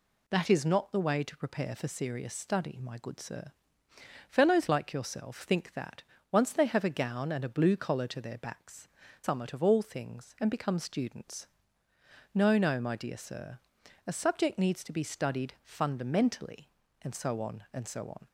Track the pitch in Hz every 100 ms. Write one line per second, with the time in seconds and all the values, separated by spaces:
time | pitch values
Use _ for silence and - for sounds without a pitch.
0 | _ _ _ 185 170 175 151 190 - 202
1 | 160 147 143 - 147 - 127 117 143 -
2 | 131 123 131 - - 196 147 127 127 117
3 | 131 - - - - _ _ _ _ -
4 | - - - - 302 359 - 147 - 143
5 | 123 - 123 - - 180 - - - -
6 | _ _ _ 196 254 - 269 220 190 147
7 | 123 120 143 147 131 151 165 196 - 135
8 | 123 - 117 117 120 - - - - _
9 | - - - 135 117 131 180 220 208 -
10 | 117 120 - _ 220 233 - 180 - -
11 | 120 - - - - _ _ _ _ _
12 | _ - _ 196 208 214 175 127 120 117
13 | 120 - - - - 123 _ _ - _
14 | - - 320 - 311 - 185 180 - 160
15 | 147 - 143 131 131 _ - - 147 131
16 | 123 170 247 - 67 - _ _ _ _
17 | 139 - 139 113 107 110 - 131 113 -
18 | - - -